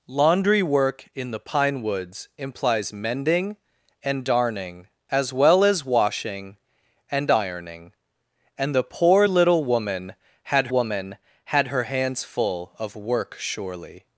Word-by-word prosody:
Laundry 180 +10 +4
work 135 -4 0
in 125 -2 -6
the 110 - -6
pine 140 -1 0
woods 95 -4 -5
implies 125 -6 -2
mending 140 - -1 0.5
and 135 -2 -3
darning, 100 -8 -1 0.2
as 135 -1 0
well 145 +9 +6
as 200 -7 +3
washing 105 -5 -1 0.5
and 140 0 -2
ironing, 85 -4 -1 0.6
and 135 +2 -2
the 130 -1 +3
poor 185 +8 +5
little 175 -4 +4
woman 100 -7 -2 0.3
had 135 -2 +2
woman 105 -6 -2 0.3
had 140 -3 +2
her 125 -1 -1
hands 130 0 -2
full 90 0 -4
of 110 -2 -7
work 115 +3 -3
surely. 90 -3 -7
125 Hz, 125 wpm, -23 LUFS, 105-140 Hz, 0.6 s, well